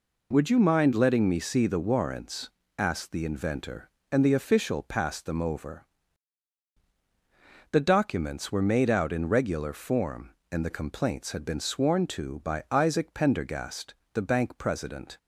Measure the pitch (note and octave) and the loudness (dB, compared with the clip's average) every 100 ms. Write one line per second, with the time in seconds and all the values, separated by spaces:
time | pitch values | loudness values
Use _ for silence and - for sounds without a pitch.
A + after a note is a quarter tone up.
0 | _ _ _ C3+ D3 B3 F3+ D#3+ D3 A2 | _ _ _ 2 4 4 6 6 4 6
1 | B2+ B2 G2+ F2 - B2+ A2+ F2+ F2+ B2+ | 4 4 2 2 0 0 2 0 0 0
2 | D2+ B1+ - - - _ _ - G2 E2 | -2 -6 -10 -12 -14 _ _ -2 -2 -2
3 | - F2 D#2+ D2 E2 C#2 C2+ A#1 - _ | -6 -4 -4 -4 -4 -6 -8 -14 -16 _
4 | _ C#3 C#3 C3+ - A3 - D#2 - A2+ | _ 2 4 2 4 2 2 -6 -4 -4
5 | D#2 - - E2 E2 D2+ C#2+ D#2+ _ _ | -4 -6 -6 -2 -2 -4 -10 -16 _ _
6 | _ _ _ _ _ _ _ _ _ _ | _ _ _ _ _ _ _ _ _ _
7 | _ _ _ _ _ - _ D3+ C#3+ F#3+ | _ _ _ _ _ -20 _ 2 4 4
8 | G#3 F#2 D2+ C#2+ - G2+ G2 A#2 B2+ G#2+ | 2 -2 -4 -6 -4 0 2 4 4 2
9 | D#2 E2 E2 A2+ B2 D#2 D2+ D2 - B2+ | 0 -2 2 2 2 -4 -4 -8 -4 -2
10 | E2+ A#1+ G#1+ _ _ E2+ E2 - D2+ - | -2 -6 -14 _ _ -2 -2 -4 -8 -4
11 | C3 C#2+ - F2 D2+ D2+ - - C#3 F3+ | -4 -4 -8 -8 -6 -4 -6 -2 0 2
12 | F#3 - C#2 D2 - D#2 - C3+ D#3+ D#3+ | -2 -4 -8 -6 -6 -6 0 2 2 0
13 | D#3 - D3+ G2 C2 C#2+ B1 - - _ | -4 0 2 2 -2 -8 -8 -12 -16 _
14 | _ - F#2+ B2 A#2 - - E2 C2+ C2+ | _ -6 0 0 0 -4 -4 -4 -6 -12
15 | - - | -14 -18